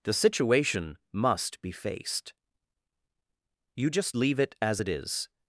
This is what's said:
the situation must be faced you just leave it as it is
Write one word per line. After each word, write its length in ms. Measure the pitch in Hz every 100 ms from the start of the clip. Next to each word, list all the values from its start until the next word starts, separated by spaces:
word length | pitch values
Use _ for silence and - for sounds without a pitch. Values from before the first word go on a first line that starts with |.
the 100 | -
situation 840 | 104 220 - 120 127 147 95 80 71 _
must 500 | 98 127 95 - -
be 100 | 92
faced 640 | - 107 - - - - _ _ _ _ _ _ _ _ _ _ _ _ _ _
you 140 | - 143
just 280 | 180 -
leave 240 | 120 131 131
it 160 | 139 -
as 200 | 110 107
it 100 | 95
is 400 | 76 - - - _